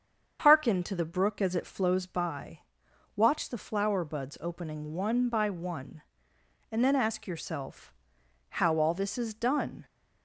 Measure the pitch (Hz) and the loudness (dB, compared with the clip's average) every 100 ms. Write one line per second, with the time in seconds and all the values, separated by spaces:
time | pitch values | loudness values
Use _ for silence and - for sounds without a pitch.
0 | _ _ _ - 294 302 254 185 175 170 | _ _ _ 4 6 8 6 0 0 -2
1 | 160 175 196 214 190 175 - - 185 185 | -2 0 0 2 0 0 -4 0 2 2
2 | 180 180 175 143 139 160 _ _ _ _ | -2 -4 -4 -4 -10 -16 _ _ _ _
3 | _ - 226 302 - 226 - 208 214 196 | _ 2 2 2 -4 -8 -4 -2 0 0
4 | 156 151 135 - 175 165 165 151 151 160 | -2 -4 -6 -6 -8 -6 -6 -6 -6 -4
5 | 208 240 247 226 214 175 175 160 135 151 | 0 0 0 0 0 -2 -6 -6 -8 -14
6 | _ _ _ _ _ _ _ 220 254 285 | _ _ _ _ _ _ _ 0 2 2
7 | 220 - - 170 - 151 139 - - _ | 0 -2 -8 -8 -6 -6 -6 -12 -20 _
8 | _ _ _ _ _ - 175 160 156 170 | _ _ _ _ _ 0 2 4 2 2
9 | 202 - 233 208 240 294 160 143 - _ | -2 -2 -6 -2 0 0 -2 -8 -18 _
10 | _ _ | _ _